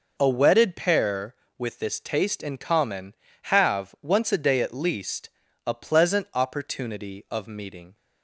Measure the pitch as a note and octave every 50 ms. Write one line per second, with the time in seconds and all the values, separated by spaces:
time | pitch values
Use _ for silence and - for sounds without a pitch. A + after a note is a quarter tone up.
0 | _ _ _ _ C#3+ C#3 B2+ B2 C#3 D3+ F#3 G#3+ A#3 G3 - - - F#3 E3 C#3+
1 | A2+ G#2 G2+ G2 G2 A#2 _ _ _ _ _ _ A#2+ A#2+ - _ A2+ G#2+ - -
2 | _ - - D3 F#3 G3+ - - - D3 C#3 - - - E3+ D#3+ C#3+ A2+ G2+ F#2+
3 | F#2+ G2 - _ _ _ _ _ _ - G3 G3+ F#3 C3+ G#2 G2 G2 - - _
4 | - D3 F#3 A3 A3+ - G#3+ E3 C#3 C#3+ C3+ B2+ A#2 - - C3+ D#3+ F3+ C#3+ G2+
5 | F#2+ - - - - - _ _ _ _ _ _ _ A#2+ A#2+ _ - - D#3 D#3
6 | E3+ F3 F#3+ G#3 F3+ _ - B2 B2+ B2+ - D3 C#3 - - - B2+ A#2 G#2+ G2
7 | G#2 G2+ F#2+ G2 - _ - A2+ G2 A2+ G#2+ G#2 G2+ G2 F2+ F2+ F2 F2+ G#2 _
8 | _ _ _ _